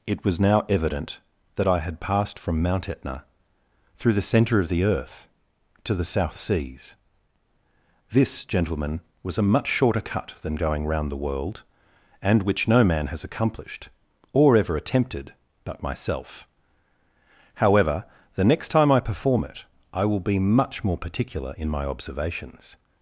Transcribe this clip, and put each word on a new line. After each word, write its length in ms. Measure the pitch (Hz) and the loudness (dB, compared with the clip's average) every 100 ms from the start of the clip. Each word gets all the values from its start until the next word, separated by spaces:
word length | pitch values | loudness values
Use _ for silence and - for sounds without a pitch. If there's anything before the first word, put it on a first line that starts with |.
| - | -6
It 180 | 101 | -2
was 140 | 104 85 | 0 2
now 260 | 98 107 - | 4 4 2
evident 520 | 85 78 71 - - _ _ _ | 0 0 -4 -8 -14 _ _ _
that 120 | - 95 | -2 0
I 120 | 87 | 0
had 200 | 80 80 | -2 -8
passed 400 | - 101 104 - | -2 -2 -2 -6
from 240 | - 80 | -4 0
Mount 260 | 87 95 - | 0 -2 -4
Etna 360 | 80 - 65 _ _ _ _ _ _ _ _ | -10 -10 -10 _ _ _ _ _ _ _ _
through 180 | 120 | 2
the 160 | 101 - | 2 2
centre 280 | 113 113 110 | 2 4 2
of 120 | 82 | 2
the 120 | 85 | 0
earth 460 | 98 80 - - - _ _ _ _ _ | 2 0 -4 -18 -20 _ _ _ _ _
to 100 | - | -4
the 120 | 92 85 | -2 0
South 320 | 104 85 - | 0 -2 -4
Seas: 580 | - 92 67 65 - - _ _ _ _ _ _ _ _ _ _ _ | -2 -2 -2 -12 -20 -20 _ _ _ _ _ _ _ _ _ _ _
this, 380 | 123 131 - - | 2 2 0 -2
gentlemen, 560 | 101 85 78 76 80 _ _ | -2 0 -2 -4 -6 _ _
was 140 | 92 87 | -6 0
a 160 | 101 | 2
much 160 | 123 - | 2 0
shorter 320 | - 123 110 | 2 2 2
cut 360 | - - - - | -4 -10 -10 -12
than 160 | 82 78 | -8 -2
going 300 | 80 76 76 | -2 -2 -2
round 260 | 78 76 | -2 -2
the 100 | 69 | -4
world, 420 | 71 69 78 110 _ _ _ _ _ _ | -4 -4 -6 -10 _ _ _ _ _ _
and 220 | 98 110 | 2 2
which 220 | 95 92 - | 2 -2 2
no 160 | 117 | 4
man 260 | 104 80 73 | 4 2 -2
has 160 | 82 | -6
accomplished, 640 | - - 113 - - - - _ _ _ _ | -10 -4 -4 -4 -16 -18 -20 _ _ _ _
or 240 | 135 147 117 | 4 6 6
ever 180 | 92 | 4
attempted, 600 | 76 - 131 123 71 69 _ _ _ - | -2 0 0 0 -6 -10 _ _ _ -12
but 160 | - | -8
myself; 640 | 71 65 - 71 - - - _ _ _ _ _ _ _ _ _ _ - | -6 -4 -4 -4 -6 -20 -20 _ _ _ _ _ _ _ _ _ _ 0
however, 500 | 107 104 80 78 - _ _ - | 4 6 4 -2 -6 _ _ 2
the 80 | |
next 260 | 98 160 - | 4 4 2
time 200 | 156 147 | 2 4
I 100 | 131 | 4
perform 440 | - 101 135 123 | 2 -2 0 0
it 220 | - - - _ _ | -2 -12 -20 _ _
I 140 | 92 104 | -2 0
will 140 | 104 | 0
be 180 | 101 98 | 0 0
much 440 | 95 117 - - | 2 2 2 -2
more 140 | 104 85 | -2 -2
particular 600 | 80 - 127 78 65 69 | -4 -6 -6 -6 -8 -6
in 140 | 78 | -4
my 160 | 76 69 | -2 -4
observations. 920 | 64 - 67 82 - 67 - - - _ _ | -6 -8 -6 -6 -6 -12 -18 -20 -20 _ _